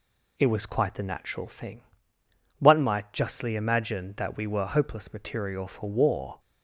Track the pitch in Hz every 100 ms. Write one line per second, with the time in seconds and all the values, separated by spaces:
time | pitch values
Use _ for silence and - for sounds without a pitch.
0 | _ _ _ _ 131 107 - - 98 -
1 | 98 90 - - 98 - 104 113 _ _
2 | _ _ _ _ _ _ 143 156 131 104
3 | 98 - 127 - 120 107 110 117 110 101
4 | 92 101 101 - 107 104 98 151 143 110
5 | - 110 - 120 98 95 95 - 104 107
6 | 143 82 67 - _ _